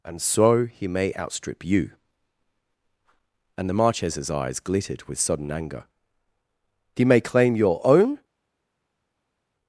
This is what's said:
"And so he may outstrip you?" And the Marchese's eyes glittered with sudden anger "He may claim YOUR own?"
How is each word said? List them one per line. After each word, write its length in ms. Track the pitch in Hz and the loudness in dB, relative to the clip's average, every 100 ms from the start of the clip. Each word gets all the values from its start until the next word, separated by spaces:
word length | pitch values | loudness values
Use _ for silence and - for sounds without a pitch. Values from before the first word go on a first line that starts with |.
"And 180 | - 85 | -14 -6
so 440 | - - 110 117 | -2 4 4 4
he 220 | 120 _ 95 | -2 _ -6
may 260 | 92 95 | -2 -4
outstrip 500 | - 85 - - - | -4 -10 -10 -12 -12
you?" 280 | 82 98 69 _ _ _ _ _ _ _ _ _ _ _ _ _ _ _ _ - | 0 0 0 _ _ _ _ _ _ _ _ _ _ _ _ _ _ _ _ -8
And 120 | 92 | -4
the 60 | |
Marchese's 560 | 98 113 113 87 76 69 | 0 0 0 -6 -6 -6
eyes 280 | 76 64 64 | -4 -4 -8
glittered 440 | - 95 - - | -4 -4 -4 -10
with 160 | - 67 | -10 -6
sudden 320 | - 78 73 | -2 -2 -4
anger 340 | 78 80 65 - _ _ _ _ _ _ _ _ _ _ | -8 -8 -12 -16 _ _ _ _ _ _ _ _ _ _
"He 100 | - | 0
may 160 | 123 120 | 4 4
claim 340 | - 123 123 | 4 2 2
YOUR 260 | 113 101 85 | 4 2 2
own?" 360 | 127 156 233 294 _ _ _ _ _ _ _ _ _ _ _ _ _ _ | 4 6 4 -2 _ _ _ _ _ _ _ _ _ _ _ _ _ _